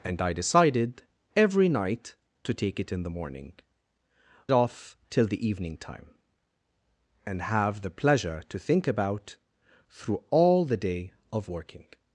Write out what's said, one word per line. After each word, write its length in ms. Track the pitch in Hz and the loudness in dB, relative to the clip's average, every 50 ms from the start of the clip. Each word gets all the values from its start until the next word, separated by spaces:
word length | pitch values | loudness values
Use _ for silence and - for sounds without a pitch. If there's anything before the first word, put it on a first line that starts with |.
| _ | _
And 180 | 92 92 82 | -6 -4 -2
I 120 | 90 87 85 | -2 -2 -2
decided 680 | - 87 - - 170 175 151 127 120 117 120 123 - _ _ _ _ _ _ _ | -2 -2 4 4 6 6 6 4 2 -2 -2 -4 -12 _ _ _ _ _ _ _
every 340 | 208 214 202 190 196 190 180 | 2 2 4 4 4 4 4
night, 460 | 151 110 95 92 113 - - - - _ _ _ _ _ _ | 4 2 0 -2 -2 -4 -6 -20 -20 _ _ _ _ _ _
to 100 | - 117 | -6 -2
take 260 | - 107 98 - - | -2 -2 -2 -2 -4
it 100 | 95 - | -6 -4
in 120 | 98 90 | -4 -6
the 120 | 87 85 85 | -4 -6 -6
morning, 380 | 85 82 71 67 67 69 71 - - _ _ _ _ _ _ _ _ _ _ _ _ _ _ _ _ _ - | -8 -8 -8 -10 -12 -14 -16 -20 -20 _ _ _ _ _ _ _ _ _ _ _ _ _ _ _ _ _ 2
off 440 | 135 123 120 120 - - - - - _ _ _ | 4 4 4 2 -2 -12 -20 -20 -20 _ _ _
till 180 | - 131 117 | 2 2 2
the 180 | 101 107 - - | 2 0 -2 -2
evening 320 | 110 101 90 90 82 78 | -2 -2 -2 -6 -8 -8
time, 300 | - - - - - - - _ _ _ _ _ _ _ _ _ _ _ _ _ _ _ _ _ _ _ _ _ _ _ | -10 -12 -14 -14 -16 -16 -20 _ _ _ _ _ _ _ _ _ _ _ _ _ _ _ _ _ _ _ _ _ _ _
and 160 | 104 98 90 90 | -8 -6 -6 -4
have 380 | 87 110 107 104 104 104 104 | -2 0 0 0 0 -2 -4
the 100 | 101 92 | -8 -10
pleasure 500 | - - - 143 147 123 - 85 80 78 - _ | -8 0 2 2 2 2 0 -4 -6 -8 -10 _
to 80 | - | -12
think 300 | 95 - - 156 185 180 | -8 -2 0 0 2 2
about, 480 | 143 113 - 98 98 101 101 _ - - _ _ _ _ _ _ _ _ _ _ _ | 0 -2 0 0 -2 -2 -4 _ -16 -20 _ _ _ _ _ _ _ _ _ _ _
through 320 | _ - - - 101 - _ _ | _ -12 -4 -4 -4 -4 _ _
all 340 | 147 156 170 180 180 180 175 | 4 4 6 6 6 4 2
the 120 | 135 120 | 0 0
day 340 | 95 - 95 90 87 90 95 _ _ _ _ | 0 0 -2 -2 -4 -6 -10 _ _ _ _
of 180 | - 110 98 - | -6 -6 -6 -4
working. 360 | 90 82 82 - - - - _ - _ _ _ | -10 -10 -10 -12 -20 -20 -20 _ -20 _ _ _